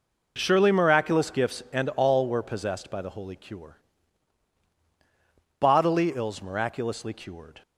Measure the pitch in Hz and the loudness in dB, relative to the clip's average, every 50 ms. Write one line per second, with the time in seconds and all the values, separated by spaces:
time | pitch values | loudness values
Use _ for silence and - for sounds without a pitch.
0 | _ _ _ _ _ _ _ - - - 185 190 202 202 196 190 175 160 151 156 | _ _ _ _ _ _ _ -8 0 2 4 4 4 4 4 4 4 4 4 4
1 | 151 - 165 160 151 - - 135 127 117 - - - - - 131 135 143 - - | 4 2 0 0 0 0 0 0 0 0 -2 -10 -16 -8 -6 -4 -4 -4 -2 0
2 | 131 135 135 131 131 123 120 117 113 - 120 101 92 104 92 - - - - 98 | 2 2 2 2 0 0 -2 -4 -4 -6 -8 -6 -4 -6 -6 -6 -10 -10 -10 -10
3 | 92 90 - 107 98 95 92 _ - - 110 90 80 76 - _ _ _ _ _ | -10 -10 -12 -12 -12 -12 -14 _ -14 -16 -16 -14 -16 -20 -20 _ _ _ _ _
4 | _ _ _ _ _ _ _ _ _ _ _ _ _ _ _ _ _ _ _ _ | _ _ _ _ _ _ _ _ _ _ _ _ _ _ _ _ _ _ _ _
5 | _ _ _ _ _ _ _ _ _ _ _ _ 143 135 139 156 165 170 165 170 | _ _ _ _ _ _ _ _ _ _ _ _ 4 6 6 6 4 4 2 2
6 | 170 170 135 127 113 107 101 95 98 92 95 104 113 120 - - 120 117 107 - | 0 0 -2 -2 -4 -6 -6 -8 -12 -6 -4 -2 -2 -2 -4 -4 -4 -4 -6 -6
7 | - 107 107 - - 104 87 85 78 80 - - _ _ _ | -8 -10 -10 -10 -14 -16 -16 -16 -18 -20 -20 -20 _ _ _